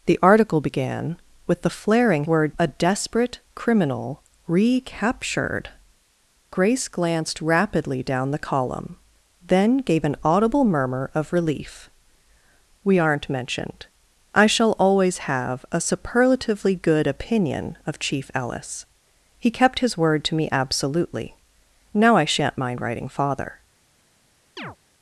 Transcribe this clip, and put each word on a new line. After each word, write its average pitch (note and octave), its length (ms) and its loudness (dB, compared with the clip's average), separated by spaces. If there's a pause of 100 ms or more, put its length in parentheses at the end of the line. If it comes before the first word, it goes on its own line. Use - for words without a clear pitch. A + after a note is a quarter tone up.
The F3 140 2
article G3 400 6
began C3+ 560 -4 (280)
with F3 160 0
the F3+ 80 0
flaring G#3 580 2
word, D#3 300 2
"A E3+ 100 2
Desperate G#3 720 -2 (140)
Criminal C#3 680 0 (240)
Recaptured." G#3+ 1200 -2 (800)
Grace A3 380 0
glanced E3 540 -4
rapidly D#3+ 640 0
down C3 280 -2
the D3+ 80 -4
column, - 580 -6 (480)
then G3 320 4
gave D#3+ 280 0
an C#3+ 180 0
audible A3+ 400 2
murmur C3+ 500 0
of D#3 200 -4
relief. D#3+ 560 -4 (960)
"We F#3+ 140 4
aren't D3+ 300 0
mentioned. - 580 -6 (460)
I G#3+ 140 6
shall A3 320 2
always F#3+ 400 2
have B2+ 540 -4
a E3+ 80 0
superlatively A#3+ 960 0
good D#3 280 2
opinion C#3 800 -2
of D#3 140 -8
Chief - 340 -6
Ellis. - 520 -8 (540)
He A#3 120 2
kept B3+ 280 2
his A#3+ 180 -2
word D#3 280 2
to - 100 -2
me D#3 180 0
absolutely. C3+ 840 -4 (580)
Now A3 220 6
I E3 80 4
shan't - 340 -2
mind B2 220 -4
writing A#2 300 -6
Father." - 520 -6 (1400)